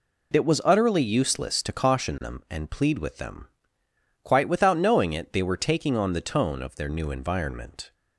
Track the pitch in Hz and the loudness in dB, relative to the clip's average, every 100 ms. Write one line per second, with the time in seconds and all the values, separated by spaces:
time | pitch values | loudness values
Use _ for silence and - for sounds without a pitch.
0 | _ _ _ 151 143 151 151 196 233 190 | _ _ _ 2 2 2 4 4 4 2
1 | 113 113 135 - - - - - 131 131 | 2 2 2 -2 -2 -4 -4 0 2 2
2 | - 71 58 64 _ 78 78 - 143 143 | -2 -6 -8 -12 _ -8 -8 -2 0 0
3 | 76 - 60 50 - _ _ _ _ _ | -6 -6 -12 -12 -20 _ _ _ _ _
4 | _ _ - 131 151 175 196 165 196 226 | _ _ 2 2 2 2 4 4 4 4
5 | 92 78 - 98 92 90 - 165 147 117 | 2 -2 -2 -2 0 0 0 0 0 0
6 | 98 82 - 151 101 67 65 - 71 78 | 0 -2 -2 -2 -2 -4 -8 -8 -6 -4
7 | 78 65 69 90 73 62 60 - - _ | -4 -4 -4 -4 -4 -6 -12 -16 -18 _
8 | _ | _